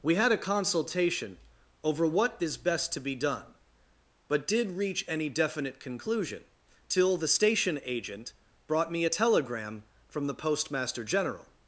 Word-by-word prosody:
We 165 +3 +4
had 225 +6 +5
a 225 - +5
consultation 180 - 0 0.5
over 155 +1 +2
what 210 +10 +2
is 160 -3 -2
best 170 -1 0
to - - -1
be 135 0 -3
done, 130 - -2 0.8
but 150 -1 0
did 225 -1 +2
reach 190 0 -2
any 155 -1 -2
definite 150 -2 -1
conclusion 165 - -4 0.5
till 185 0 +4
the 160 -2 -2
station 185 0 +4
agent 120 -2 -6 0.3
brought 165 +2 0
me 170 0 0
a 165 - +4
telegram 120 - +1 0.3
from 145 -2 -3
the 140 - -3
Postmaster 145 -6 -1
General. 110 - -1
160 Hz, 150 wpm, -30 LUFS, 140-185 Hz, 0.8 s, had